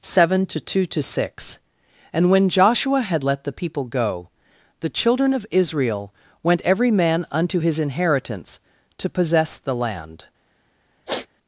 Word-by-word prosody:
Seven 190 +2 +3
to 155 - -4
two 190 +5 -1
to 155 -2 -2
six - - -6 0.5
And 180 +3 +3
when 195 0 +5
Joshua 235 +9 +4
had 170 - -2
let 140 0 -1
the 145 - -5
people 150 -4 -5
go, 115 -8 -3 0.5
the 160 - -3
children 255 +7 +2
of 255 -6 -3
Israel 130 - 0 0.3
went 175 0 +2
every 220 +7 +3
man 170 -4 +2
unto 170 +4 0
his 165 -2 0
inheritance 150 -1 -2 0.4
to - - -4
possess 165 -3 +1
the 130 -3 -4
land. 85 -10 -6
165 Hz, 140 wpm, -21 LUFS, 140-190 Hz, 0.5 s, when